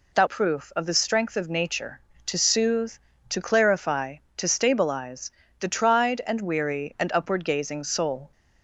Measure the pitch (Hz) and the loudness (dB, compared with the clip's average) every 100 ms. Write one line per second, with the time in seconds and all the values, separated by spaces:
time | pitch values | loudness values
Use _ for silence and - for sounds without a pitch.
0 | _ - 185 - 196 147 - - 165 165 | _ 2 2 2 0 0 -4 -6 0 -2
1 | - 220 226 214 165 165 170 - 113 - | 2 0 0 -4 -2 -2 -2 -4 -8 -14
2 | _ - - 180 - 226 226 233 226 - | _ -12 -6 0 2 4 2 2 -2 -10
3 | _ _ - 185 - 226 214 190 - 139 | _ _ -8 -8 2 4 6 4 0 -2
4 | 135 147 _ - 175 - 233 254 160 135 | -4 -10 _ -6 -2 2 2 4 2 0
5 | 127 127 - _ _ _ 185 - 226 233 | -8 -12 -14 _ _ _ -6 2 4 4
6 | 240 247 - 226 190 156 147 143 143 - | 4 0 -4 -4 -2 0 0 -4 -6 -4
7 | 170 170 165 190 165 147 143 147 143 - | 0 0 0 -2 0 -2 -2 -6 -4 -2
8 | 160 131 143 _ _ _ | -2 -4 -10 _ _ _